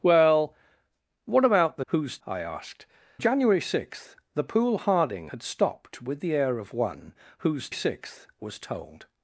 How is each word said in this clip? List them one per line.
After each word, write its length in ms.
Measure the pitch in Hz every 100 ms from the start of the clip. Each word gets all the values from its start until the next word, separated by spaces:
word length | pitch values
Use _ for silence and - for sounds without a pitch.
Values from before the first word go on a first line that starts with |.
Well, 520 | 175 170 160 156 151 _ _ _ _ _ _ _
what 200 | - 247
about 320 | 254 202 165 -
the 60 | 131
whose?' 320 | 160 139 - -
'I 120 | 95
asked, 480 | 85 78 - - - _ _ -
January 460 | 226 269 247 190
sixth 520 | - 147 - - - - _
The 100 | -
Pool 360 | 131 226 240 220
Harding 500 | - 185 143 92 78
had 160 | 120
stopped 580 | - - 180 - - -
with 180 | 123 147
the 140 | 175
air 240 | 151 131 120
of 160 | 104
one 400 | 117 107 73 78 _ - _
whose 320 | 160 147 -
sixth 520 | - 151 90 - - - _
was 180 | 107 -
told. 480 | - 98 78 78 - _